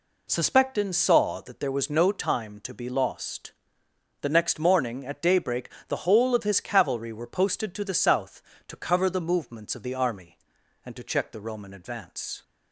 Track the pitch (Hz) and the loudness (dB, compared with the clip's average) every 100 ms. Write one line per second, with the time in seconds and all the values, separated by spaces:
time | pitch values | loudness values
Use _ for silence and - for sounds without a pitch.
0 | _ _ - - 160 262 262 214 202 175 | _ _ -6 -4 4 4 4 -2 -2 -2
1 | - 165 98 92 - 123 139 135 135 151 | 6 6 6 -4 -10 -6 -2 -2 0 2
2 | 180 202 156 127 107 104 - 110 120 127 | 2 2 -2 -2 -4 -12 -14 -8 -4 0
3 | 123 87 - - - _ _ _ _ _ | 0 -2 -10 -12 -16 _ _ _ _ _
4 | _ _ 143 160 170 - 160 185 123 123 | _ _ 0 2 0 0 2 2 0 -6
5 | 131 143 175 185 131 123 - - - 139 | -8 -2 2 2 2 -4 -6 -20 -8 -4
6 | 175 214 254 247 208 202 - 202 156 117 | 4 4 4 2 0 -2 2 2 4 0
7 | 117 110 117 - 190 - 208 180 190 175 | -4 -8 -6 0 0 0 -6 -4 -4 0
8 | 180 131 92 - _ - - - - 175 | 2 2 0 -18 _ -20 -18 -12 0 2
9 | 185 180 165 180 143 113 104 120 120 127 | 2 0 0 0 -2 -12 -10 -8 -6 0
10 | 127 101 85 _ _ _ _ _ - 123 | 0 -2 -12 _ _ _ _ _ -14 -12
11 | 117 147 - 110 107 107 101 98 - - | -2 -2 -2 -8 -6 -8 -10 -12 -8 -8
12 | 87 - - - _ _ _ | -8 -12 -12 -12 _ _ _